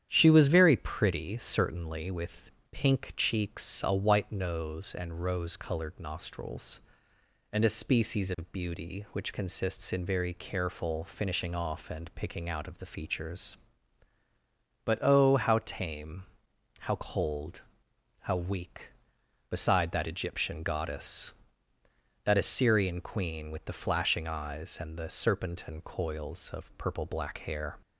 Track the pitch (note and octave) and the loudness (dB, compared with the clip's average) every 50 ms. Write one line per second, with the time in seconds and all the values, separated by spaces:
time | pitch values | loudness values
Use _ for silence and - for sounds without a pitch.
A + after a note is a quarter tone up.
0 | _ _ - - - D#3+ D#3 D#3+ D3 C#3 D#3 F3+ F#3 E3+ C3 - - - - - | _ _ 2 6 8 10 10 10 8 8 8 8 8 8 8 6 2 -8 0 2
1 | A2+ F#2+ E2+ D#2 D#2+ E2+ G#2+ A#2 - - - - F#2 - - F2 E2+ D#2+ D#2+ D#2+ | 2 2 2 0 -4 -4 -4 -2 0 2 2 2 2 2 0 -6 -6 -4 -6 -4
2 | D#2+ F#2 F#2 E2+ E2+ - - - - - _ _ _ _ - - - C3+ C3+ C3 | -4 -4 -4 -4 -4 -6 -8 -16 -18 -20 _ _ _ _ -8 0 2 2 2 2
3 | - - - - - - - G#2+ G#2 G2+ - - - - - - - - G2 G2 | 0 -10 -4 -2 -2 0 0 0 -2 -2 -4 -2 -2 0 0 0 0 0 0 2
4 | G2 G#2 G#2 G#2+ G2+ - G#2+ G2 F#2 F2 E2+ E2 D#2+ D#2 D#2 D#2+ - - - F#2 | 4 4 4 4 2 -2 -4 -4 -2 -2 -2 -2 -4 -4 -6 -8 -8 -8 -8 -6
5 | F2+ E2+ D#2+ E2+ F2 F2+ F2+ F2+ E2+ E2 - - - - F#2 D#2+ D#2+ D#2 - - | -6 -6 -6 -4 -2 -2 0 -2 -2 -4 -6 -8 -6 -6 -4 -4 -4 -6 -8 -10
6 | E2 D2+ D#2 D#2+ - - - - G1+ G1+ - - - - - - - _ _ _ | -10 -8 -8 -8 -8 -8 -8 -8 -8 -8 -6 -6 -6 -6 -6 -8 -12 _ _ _
7 | _ _ _ _ _ _ _ _ _ _ - G#2+ A2 G#2+ - - - - C3 A#2 | _ _ _ _ _ _ _ _ _ _ 0 2 4 4 4 4 4 4 4 4
8 | G#2+ - - G#2 F#2+ F#2+ F#2 - E2+ - - F#2+ F2 F2 E2+ - E2+ E2+ - G2 | 4 2 2 2 0 0 -2 -4 -6 -8 -6 -4 -4 -4 -4 -6 -6 -8 -8 -10
9 | G#2 - - F#2+ F#2 - - - G2 F2 - - F#2+ F#2 - - - - - F2+ | -10 -6 -8 -6 -6 -4 -4 -2 -2 0 0 0 2 0 0 0 0 0 0 0
10 | F2+ F2+ F#2+ F2+ F2+ F2 F2 - - - - F#2+ F2+ F2+ - - F2+ E2 D#2+ D#2+ | 0 0 0 0 0 -2 -4 -8 -10 -4 -2 -2 -2 -2 -2 -2 -2 -2 -2 -2
11 | E2+ - - - G#2 G2 E2+ - - E2+ E2+ E2+ E2+ D#2+ D2+ - - - D#2+ D#2+ | -6 -8 -6 -4 -4 -2 -2 -2 -2 -2 -4 -2 -2 -4 -4 -6 -8 -10 -8 -8
12 | E2 - _ - - - - F#2+ E2+ E2+ E2 D#2 D2 - - - - - - E2 | -8 -10 _ -6 -6 -6 -6 -6 -4 -4 -4 -4 -6 -8 -10 -12 -14 -10 -8 -10
13 | D#2+ - - - D#2 E2 E2+ - - - - - - _ _ _ _ _ _ _ | -6 -6 -6 -6 -4 -6 -6 -4 -4 -6 -6 -8 -18 _ _ _ _ _ _ _
14 | - _ _ _ _ _ _ _ _ _ _ _ _ _ _ _ _ A#2 A2 - | -20 _ _ _ _ _ _ _ _ _ _ _ _ _ _ _ _ 0 0 2
15 | - C#3+ C#3 C#3 C3+ C3+ C3+ B2+ A2 - A2+ A2+ - - - - F#2 E2 D#2 D2+ | 4 6 6 8 8 6 6 4 4 4 2 4 2 -2 -4 -4 -6 -6 -6 -8
16 | D2+ D#2 E2 F#2 F#2+ - - _ _ _ _ _ _ _ _ - - - G#2+ - | -8 -10 -10 -12 -12 -16 -20 _ _ _ _ _ _ _ _ -12 -4 -4 -2 -2
17 | - - - G2+ F2 D#2 D2+ D2 D2+ F#2 - - - _ _ _ _ _ _ _ | -4 -4 -2 0 0 0 -2 -4 -6 -8 -12 -14 -20 _ _ _ _ _ _ _
18 | _ _ _ _ - - F#2+ F2+ F2 F2+ G2 F2+ F2 - _ - - - - _ | _ _ _ _ -4 -2 -2 -2 0 -2 -2 -4 -4 -10 _ -18 -18 -18 -20 _
19 | _ _ _ _ _ _ _ _ _ _ - G#2+ - - G2+ F#2 E2+ E2 - E2+ | _ _ _ _ _ _ _ _ _ _ 0 2 4 6 6 4 4 2 -2 -2
20 | D#2 E2 E2+ - - F2 - - - - E2 D#2 E2 - D#2 D#2 D#2 D2+ D2 C#2+ | -4 -2 -4 -4 -4 -4 -4 -4 -4 -4 -4 -6 -4 -2 -2 -2 -2 -4 -4 -2
21 | - - - - - - - - - _ _ _ _ _ _ _ _ _ _ _ | 0 0 0 0 -2 -4 -10 -18 -20 _ _ _ _ _ _ _ _ _ _ _
22 | _ _ _ _ _ G#2 G#2 G2+ - - - - C3 A#2 A2 G#2+ G2 F2+ E2+ F2 | _ _ _ _ _ 2 4 4 6 4 4 6 6 4 4 4 2 0 -2 -4
23 | - - - G#2+ F#2 E2 D#2+ D#2 D#2 D#2 D#2 D#2 _ - - - - - E2+ E2+ | -8 -4 -4 -2 -2 -2 -4 -6 -8 -8 -8 -8 _ -10 -10 -4 -2 0 0 0
24 | F2 - - E2 D#2+ D#2+ D#2+ D#2 D2+ D2 D2 D2+ D#2+ - - - E2+ D#2+ D#2+ E2 | 2 0 -2 -2 -2 -4 -4 -4 -6 -6 -8 -8 -4 -4 -4 -4 -4 -8 -6 -6
25 | E2 D#2+ - - - A#2 G2+ - - E2+ F2 - - - D#2 D#2 - - - - | -6 -2 -2 2 2 2 2 2 -2 -4 -4 -6 -8 -8 -10 -10 -10 -8 -6 -4
26 | E2+ D#2+ D#2 D#2 D2+ D2 D#2+ - - - - D#2+ - - - - - - - - | -4 -4 -4 -4 -6 -6 -6 -6 -6 -6 -6 -10 -12 -14 -16 -4 -4 -4 -2 -2
27 | D#2 - - D#2+ D#2 D2+ - - - - D#2 D2+ D2+ D2 - - - _ _ | -4 -4 -4 -4 -4 -6 -8 -10 -6 -6 -4 -4 -4 -6 -8 -12 -20 _ _